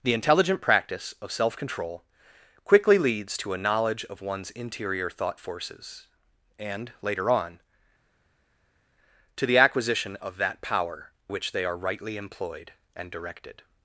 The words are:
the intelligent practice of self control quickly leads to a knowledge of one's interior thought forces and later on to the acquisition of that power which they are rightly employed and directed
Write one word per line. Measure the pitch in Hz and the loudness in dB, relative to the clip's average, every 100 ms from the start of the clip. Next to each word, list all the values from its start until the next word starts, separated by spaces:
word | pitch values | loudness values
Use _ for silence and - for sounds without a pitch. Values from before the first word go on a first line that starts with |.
the | 123 | 2
intelligent | 117 113 160 175 190 | 2 4 6 4 0
practice | - 104 - 92 - - | 4 4 4 -8 -8 -12
of | 101 | -10
self | - 113 | 0 0
control | - 135 - 85 85 _ _ - - _ _ | 0 -8 -6 -6 -8 _ _ -20 -20 _ _
quickly | - 202 202 202 | 6 6 8 6
leads | 135 110 98 - | 6 0 -4 -8
to | 104 | -4
a | 92 | -2
knowledge | 101 107 113 110 | 2 2 0 -2
of | - 98 | -8 -8
one's | 98 98 92 | -6 -6 -8
interior | - 120 - 101 95 90 | -10 -10 -6 -4 -2 -4
thought | - 92 - | -4 -4 -4
forces | - 87 - 80 - - - _ _ _ _ - | -10 -8 -10 -12 -18 -18 -20 _ _ _ _ -12
and | 104 101 117 - | -8 -8 -10 -6
later | 104 98 101 | -4 0 2
on | 123 85 85 _ _ _ _ _ _ _ _ _ _ _ _ _ _ _ _ _ - | 2 0 -12 _ _ _ _ _ _ _ _ _ _ _ _ _ _ _ _ _ -4
to | 123 | 4
the | 123 | 8
acquisition | 135 131 113 113 104 98 | 8 6 0 -2 -4 -8
of | 98 92 | -10 -4
that | 95 - | -4 -4
power | - 104 87 78 - _ - | -2 0 0 -6 -16 _ -10
which | 95 - | -8 -4
they | 98 | -2
are | 90 87 | -2 -2
rightly | 92 95 107 107 | -4 -4 -8 -8
employed | 101 - 90 80 85 - _ | -10 -8 -8 -8 -16 -20 _
and | - 90 | -14 -12
directed | 85 85 - - - _ _ | -10 -10 -12 -18 -20 _ _